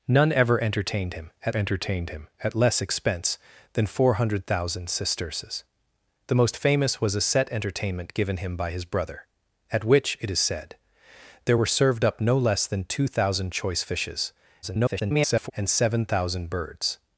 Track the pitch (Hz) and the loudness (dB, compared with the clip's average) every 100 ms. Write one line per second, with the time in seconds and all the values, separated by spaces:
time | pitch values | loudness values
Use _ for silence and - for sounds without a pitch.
0 | - 127 151 143 120 120 113 104 98 104 | 4 4 6 4 4 4 2 -2 -2 -4
1 | 90 - 80 _ - 110 98 95 - 92 | -4 -6 -12 _ -4 -2 0 -2 -2 -2
2 | 85 78 76 _ 110 110 123 - 98 - | -4 -8 -14 _ -4 2 2 2 -4 -2
3 | - 90 - - - - _ - 107 - | -2 -2 -4 -6 -12 -20 _ -2 0 4
4 | 131 104 113 104 - 95 87 90 87 - | 4 4 0 -2 -2 -2 -2 -6 -6 -6
5 | 95 - 85 - - - _ _ _ _ | -4 -4 -6 -8 -10 -14 _ _ _ _
6 | _ _ - 123 120 - 143 143 135 - | _ _ 0 2 2 2 2 2 0 0
7 | 107 101 - 135 131 117 101 - 101 90 | -2 0 0 0 0 -4 -4 -4 -4 -4
8 | 85 - 98 92 90 87 85 90 87 98 | -6 -2 0 -2 -4 -4 -4 -6 -4 -4
9 | 78 73 - _ _ _ _ 110 107 139 | -4 -10 -18 _ _ _ _ -4 4 2
10 | - - 104 90 - 80 73 - _ _ | 2 -6 -4 -2 -2 -4 -10 -20 _ _
11 | _ - - - - 117 110 - 135 117 | _ -20 -20 -6 2 4 4 4 4 4
12 | 113 - 113 135 120 101 - 101 90 - | 0 2 2 4 2 2 0 -4 -4 -2
13 | 139 - 101 95 92 - 101 85 - 85 | 0 2 0 0 -2 -2 -2 -4 -4 -4
14 | - 82 - _ _ _ - 95 117 98 | -4 -6 -8 _ _ _ -6 0 0 0
15 | 104 147 147 117 - - 98 - 117 113 | 0 2 2 0 -2 -4 -2 2 2 2
16 | 110 98 90 90 82 90 80 - - - | 0 0 0 -4 -4 -6 -6 -6 -6 -6
17 | _ | _